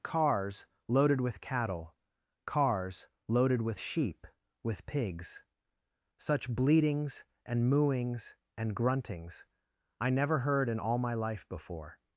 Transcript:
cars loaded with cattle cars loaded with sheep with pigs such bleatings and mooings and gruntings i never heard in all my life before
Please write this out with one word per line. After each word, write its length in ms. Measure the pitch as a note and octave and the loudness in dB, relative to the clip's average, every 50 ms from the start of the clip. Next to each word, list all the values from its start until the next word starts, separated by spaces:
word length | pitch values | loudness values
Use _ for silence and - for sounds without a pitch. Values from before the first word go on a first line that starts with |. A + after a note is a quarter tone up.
| - | -8
cars 600 | - - E3 D#3 D3 B2 G2+ G2 G2+ G2+ - - _ _ _ _ | -2 0 2 2 4 2 2 0 -4 -6 -10 -14 _ _ _ _
loaded 340 | - A#2+ C3+ C#3+ D3 C#3+ C3 | 2 4 6 6 6 4 4
with 200 | B2 B2 A#2 - | 2 -2 -4 -6
cattle 540 | - - C3+ B2 A#2 G#2 F#2 E2 D#2+ D#2+ _ _ _ _ _ _ _ _ _ _ _ | -8 -4 -2 -2 -2 -2 -4 -6 -8 -12 _ _ _ _ _ _ _ _ _ _ _
cars 600 | - - D3+ C#3+ C3 A2 F#2+ F#2 F#2 F#2 - - _ _ _ _ | -4 0 2 2 2 2 0 -2 -4 -8 -10 -14 _ _ _ _
loaded 340 | - A2+ A#2+ B2+ C3 B2+ A#2 | 0 2 4 4 4 2 2
with 180 | A2+ A2+ G#2+ | 0 -2 -4
sheep 480 | - - - - E3+ D3 F#2+ - _ - - _ _ _ _ _ _ - | -4 -8 -4 -2 0 0 0 -2 _ -16 -20 _ _ _ _ _ _ -4
with 240 | A#2 G#2 - - | -4 -4 -4 -8
pigs 580 | - - D3 A#2+ G2 E2+ E2 F2 - - - _ _ _ _ _ _ _ _ _ _ _ _ _ _ _ | -6 -4 -2 -2 -2 -4 -6 -10 -12 -14 -16 _ _ _ _ _ _ _ _ _ _ _ _ _ _ _
such 360 | _ - - D3+ C3 - B2 A#2+ | _ -2 -2 -2 -2 -2 -4 -2
bleatings 680 | A2+ B2+ C#3 D#3 D#3+ D3+ D3+ C#3+ D3 D3 C#3+ - - - _ _ _ _ | 0 4 6 6 6 6 4 2 0 -2 -4 -6 -10 -14 _ _ _ _
and 240 | - A#2+ A#2+ A#2 B2 | -2 0 2 4 4
mooings 680 | C#3 D3 D3 C#3+ C3+ B2+ B2 B2 A#2+ A#2 - - - _ _ _ _ | 4 4 4 2 2 0 -2 -2 -4 -6 -8 -12 -16 _ _ _ _
and 200 | - A2+ A2 G2+ | -4 -4 -4 -2
gruntings 680 | G#2 A#2 B2 C3 C3+ - - G2+ E2 E2+ E2 - - - _ _ _ _ _ _ _ _ _ _ _ | 0 0 2 2 0 -4 -6 -8 -8 -10 -12 -14 -16 -20 _ _ _ _ _ _ _ _ _ _ _
i 100 | A2+ B2+ | 0 0
never 300 | C3 C3+ C#3+ C#3+ D#3+ C#3 | 2 2 2 2 0 0
heard 300 | A#2+ C#3+ C#3+ C#3 C3+ A#2+ | 0 0 2 2 2 0
in 80 | A2+ | -2
all 200 | A2 - A2 A#2+ | -2 0 0 0
my 160 | B2 B2 A#2+ A#2+ | 0 0 -2 -2
life 340 | A2+ A2 A2 A2 G2 - | -2 -2 -2 -4 -6 -8
before 520 | _ F#2+ E2+ - - F2 D#2+ D2+ D2+ - _ _ _ _ | _ -12 -10 -8 -10 -10 -10 -10 -12 -18 _ _ _ _